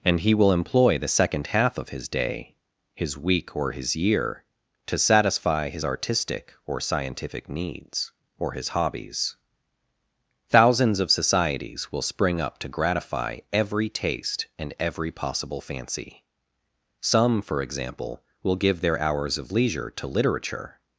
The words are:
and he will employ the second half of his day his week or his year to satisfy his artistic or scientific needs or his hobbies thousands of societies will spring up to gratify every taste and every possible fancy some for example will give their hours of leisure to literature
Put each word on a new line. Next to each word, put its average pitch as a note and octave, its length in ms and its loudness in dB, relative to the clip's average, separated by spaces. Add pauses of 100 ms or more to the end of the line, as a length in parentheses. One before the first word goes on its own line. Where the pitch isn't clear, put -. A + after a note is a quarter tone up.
and F2 180 4
he A2 120 6
will G#2 180 6
employ F#2 460 4
the C#2 100 -2
second D2+ 400 2
half A#2 300 0
of - 120 -6
his B1+ 180 -8
day A#1 480 -4 (380)
his C#2+ 240 -4
week E2 380 0
or C#2 160 -2
his B1+ 240 -6
year D#2 480 0 (440)
to E2+ 100 -2
satisfy F2 720 2
his D#2+ 160 -6
artistic - 720 -4 (120)
or C2+ 140 -4
scientific C#2 720 -6
needs - 600 -6 (260)
or F2 160 -4
his - 160 -6
hobbies A#1+ 680 -4 (1120)
thousands A#2 520 6
of F2+ 120 2
societies D#2 800 0
will C#2+ 100 -4
spring F2 380 0
up C#2+ 200 -4
to - 80 -8
gratify C2+ 720 -2 (120)
every G#2 380 0
taste - 580 -4 (100)
and D2 220 -6
every E2 320 -2
possible C#2+ 500 -6
fancy - 640 -10 (800)
some A#2 400 2
for C#2+ 200 -2
example B1+ 600 -6 (200)
will F#2 140 2
give F#2 240 2
their E2 200 2
hours D2 380 0
of C2 140 -10
leisure F2+ 400 0
to - 160 -8
literature G#2+ 720 -2 (180)